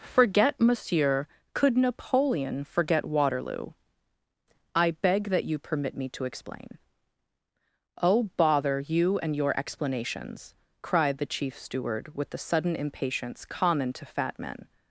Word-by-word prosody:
"Forget, 245 +1 +5
monsieur? 155 - +3 0.3
Could 275 -3 +3
Napoleon 255 - +1
forget 160 +1 +1
Waterloo? 140 -4 -1 1.0
I 170 +1 +4
beg 185 +5 +1
that 190 -3 +1
you 155 -1 -3
permit 145 -2 -4
me 135 -1 -5
to 130 - -6
explain." 130 - -10 1.2
"Oh, 205 +4 +3
bother 145 -4 +3
you 170 +7 +1
and 155 -2 -2
your 145 -1 +1
explanations!" 135 -3 -5 0.3
cried 145 -5 +2
the 145 -2 -3
chief 135 -2 -3
steward 130 0 -5
with 145 0 -4
the - - -7
sudden 170 +1 0
impatience 135 -4 -4
common 145 -8 0
to - - -12
fat - - -4
men. - - -9
155 Hz, 130 wpm, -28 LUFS, 140-180 Hz, 1.2 s, Forget